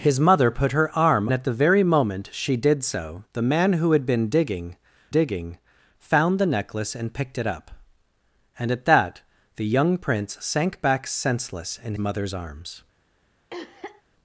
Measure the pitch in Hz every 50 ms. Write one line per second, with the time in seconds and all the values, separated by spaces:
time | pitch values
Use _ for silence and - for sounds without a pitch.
0 | - 151 135 131 151 175 190 160 127 120 - - 139 131 127 151 156 151 - 160
1 | 160 165 139 107 101 113 127 127 131 139 117 113 139 170 190 202 196 175 165 151
2 | 127 104 95 95 98 - - - - - 135 120 123 147 151 139 123 - - 95
3 | 80 78 80 92 104 _ _ 120 117 123 147 165 180 196 185 160 160 170 156 147
4 | 131 131 123 117 113 107 123 165 160 127 101 87 85 85 85 _ _ _ _ _
5 | _ _ - 156 165 131 104 87 85 85 82 _ _ _ _ _ _ _ _ _
6 | _ - 165 147 156 175 190 190 196 175 131 104 98 - - 107 107 - - 117
7 | 117 117 117 - 135 127 - 127 113 110 87 78 _ - - - - _ _ _
8 | _ _ _ _ _ _ _ _ _ _ _ - 120 117 123 123 - - 156 135
9 | 98 85 - - _ _ _ _ _ _ _ - 110 107 113 131 147 175 180 180
10 | - - 120 104 104 - - - - - - 151 156 185 - _ - 139 135 127
11 | - - - - - 139 123 117 - - - 87 82 - - - - 117 104 101
12 | 101 104 98 104 101 95 98 90 85 78 73 76 87 - - - _ _ _ _
13 | _ _ _ _ _ _ _ _ _ _ - 359 311 - - - - 403 - _
14 | _ _ _ _